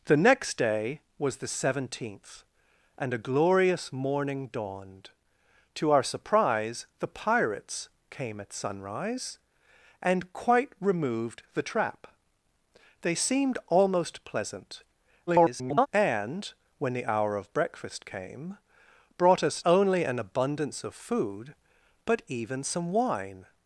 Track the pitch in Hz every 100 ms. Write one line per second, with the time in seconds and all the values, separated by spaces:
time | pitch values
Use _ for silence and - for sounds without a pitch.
0 | - 151 214 262 - - 120 107 110 151
1 | _ _ 143 - 123 - 143 135 127 -
2 | 113 98 - - _ _ _ _ _ -
3 | 135 123 131 131 170 185 185 175 - 131
4 | 135 143 139 135 131 123 101 95 98 95
5 | - _ _ _ _ _ _ - 156 143
6 | - - - 214 170 110 110 117 - _
7 | - - - 233 139 98 - - - _
8 | _ - 123 104 101 - 104 101 98 113
9 | 196 254 - - _ _ _ _ _ _
10 | 180 185 170 - - 240 269 _ 196 180
11 | 139 113 117 - - - 143 226 160 -
12 | - _ _ _ _ _ _ _ _ _
13 | 175 170 - 262 269 240 _ 170 196 180
14 | 160 - - 113 104 101 - - _ _
15 | _ _ - 175 170 127 127 147 269 202
16 | 190 110 104 180 - - _ _ 135 123
17 | 117 107 107 104 95 147 170 - 98 -
18 | - 101 92 120 170 202 _ _ _ _
19 | _ - 180 185 160 - 175 180 196 185
20 | 139 123 104 131 135 147 147 - 107 -
21 | - 240 120 98 131 - _ _ _ _
22 | - 226 - 123 110 131 139 180 170 208
23 | 247 110 98 95 95 _